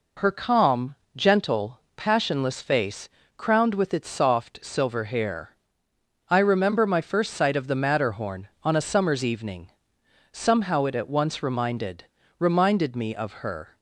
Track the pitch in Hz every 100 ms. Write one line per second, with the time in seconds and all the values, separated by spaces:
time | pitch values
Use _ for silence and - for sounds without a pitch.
0 | _ - 196 190 - 240 165 123 127 -
1 | _ 131 196 208 180 110 107 - _ -
2 | 214 220 - 143 131 - - 131 98 -
3 | - _ _ - - 220 233 196 190 170
4 | - - 139 120 - - - - 135 117
5 | 107 120 107 82 78 _ _ _ _ _
6 | _ _ _ 180 202 190 190 214 214 175
7 | - 196 214 - 143 139 131 135 139 147
8 | 131 104 104 95 98 _ 156 156 - 208
9 | 180 135 123 113 110 90 85 _ _ _
10 | _ _ _ - - 226 185 156 139 120
11 | 110 147 151 - 139 123 120 120 104 87
12 | _ _ _ _ 175 175 190 208 151 120
13 | 110 107 110 - 113 82 80 _